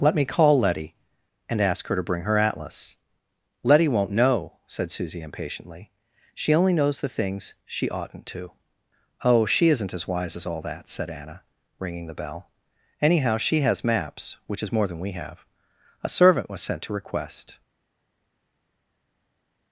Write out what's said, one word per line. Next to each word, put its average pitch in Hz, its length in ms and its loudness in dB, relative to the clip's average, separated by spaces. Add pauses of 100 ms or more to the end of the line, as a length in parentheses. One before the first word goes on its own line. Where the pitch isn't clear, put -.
Let 151 120 4
me 147 100 2
call 151 340 6
Letty, 85 360 0 (520)
and 110 140 0
ask 92 240 0
her 101 100 -2
to 92 60 0
bring 87 220 -2
her 107 160 2
atlas." - 560 -2 (640)
"Letty 151 260 6
won't 104 220 2
know," 107 440 2 (120)
said - 260 -2
Susie 85 300 -4
impatiently, 82 720 -10 (420)
"she - 220 0
only 185 180 4
knows 147 280 2
the 135 80 -4
things 98 440 -4 (140)
she - 200 -4
oughtn't 92 380 -6
to." 90 260 -10 (720)
"Oh, 120 220 6
she 165 240 4
isn't 117 240 2
as 87 140 -4
wise 90 280 -2
as - 120 -2
all 82 160 -4
that," 80 240 -6
said - 240 -4
Anna, 78 320 -12 (340)
ringing 87 300 -6
the 78 80 -10
bell. 80 340 -8 (500)
"Anyhow 143 380 2
she 156 240 0
has 117 220 2
maps, 104 540 -2 (100)
which 101 160 -2
is 95 80 -4
more 110 160 2
than 87 120 -8
we 98 120 -4
have." 85 340 -10 (580)
A - 60 -2
servant 175 400 4
was 98 140 -2
sent 82 180 -2
to - 120 -8
request - 680 -6 (2250)